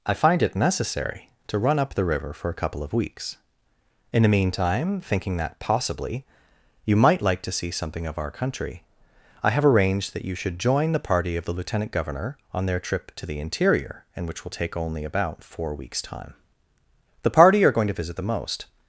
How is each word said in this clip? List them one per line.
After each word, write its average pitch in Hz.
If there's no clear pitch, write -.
I 101
find 160
it 104
necessary -
to 104
run 135
up 139
the 98
river 73
for -
a 82
couple 76
of 73
weeks. -
In 113
the 107
meantime, 98
thinking 95
that 82
possibly 90
you 104
might 139
like 95
to -
see 87
something 85
of 78
our 76
country, 80
I 110
have 143
arranged 98
that 98
you 92
should 90
join 143
the -
party 87
of 85
the 87
Lieutenant 104
Governor 82
on 95
their 92
trip -
to -
the 76
interior, 92
and 87
which -
will 90
take -
only 80
about 82
four 78
weeks' 69
time. -
The -
party 190
are 135
going 110
to 98
visit 85
the 82
most 98